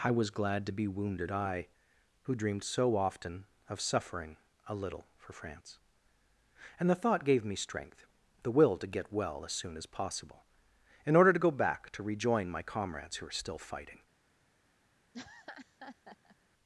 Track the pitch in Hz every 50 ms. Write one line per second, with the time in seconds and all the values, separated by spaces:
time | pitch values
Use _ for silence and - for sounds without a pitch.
0 | - 123 120 117 113 104 - - 101 101 101 101 101 104 98 104 107 101 92 98
1 | 101 104 95 85 87 82 98 98 101 98 92 90 87 _ _ _ _ _ _ _
2 | _ _ _ _ _ - 131 110 107 107 101 101 - - - - 127 123 113 101
3 | 95 95 - - - 90 85 95 98 _ _ _ _ - 107 - - - - 123
4 | - - - 87 80 78 78 _ _ _ _ _ _ - 104 101 95 90 80 80
5 | - _ _ _ - - 95 - - 82 76 85 _ - - _ _ _ _ _
6 | _ _ _ _ _ _ _ _ _ _ _ - - - - - 175 175 180 180
7 | - 240 214 165 147 143 135 123 104 107 98 - - - - - 69 - - -
8 | - _ _ _ _ _ _ _ - 123 113 143 156 123 92 - - 98 95 101
9 | 87 - 101 104 101 85 76 69 82 - - - - 92 80 78 - - - -
10 | 101 90 - - - 73 - - _ _ _ _ _ _ _ _ _ _ - _
11 | _ 147 156 165 185 190 175 175 180 170 143 120 110 85 71 - - - - -
12 | 98 104 107 104 113 120 117 110 95 90 85 80 85 - - 117 101 92 80 71
13 | 71 - - - 85 78 - - - - 82 78 - - - 71 73 - - -
14 | _ _ _ _ _ _ _ _ _ _ _ _ _ _ _ _ _ _ _ _
15 | _ _ _ 233 - - - - - - 254 294 254 _ _ _ 269 285 247 _
16 | _ 208 208 _ _ _ 202 _ _ _ _ _ _